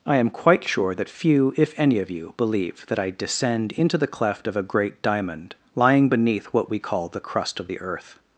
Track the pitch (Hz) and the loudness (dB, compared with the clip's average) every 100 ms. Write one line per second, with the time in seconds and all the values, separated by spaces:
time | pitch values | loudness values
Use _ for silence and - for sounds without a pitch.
0 | - 139 117 - 165 185 - - 95 92 | 2 2 2 2 4 4 2 -2 -2 -2
1 | 101 - 165 143 131 135 151 - 147 110 | -6 -2 2 4 4 2 0 2 2 2
2 | 92 85 82 - 113 107 87 - - 107 | 0 -6 -10 -2 0 0 -2 -8 -4 -2
3 | 95 92 101 - 127 113 107 - 170 165 | -2 -6 -8 -2 -2 -2 -2 0 0 0
4 | 143 - 110 98 110 101 95 107 101 - | -2 0 -2 -2 -4 -4 -2 -2 -2 -2
5 | 113 104 95 78 90 - _ - 123 139 | -2 -2 -4 -8 -14 -20 _ 2 4 6
6 | 139 120 117 104 - 120 - 107 - 95 | 4 4 2 0 -2 -2 -2 -6 -4 -6
7 | 85 101 - 110 - - 92 92 92 85 | -6 -10 -6 -6 -4 -8 -8 -8 -8 -10
8 | - - _ | -12 -20 _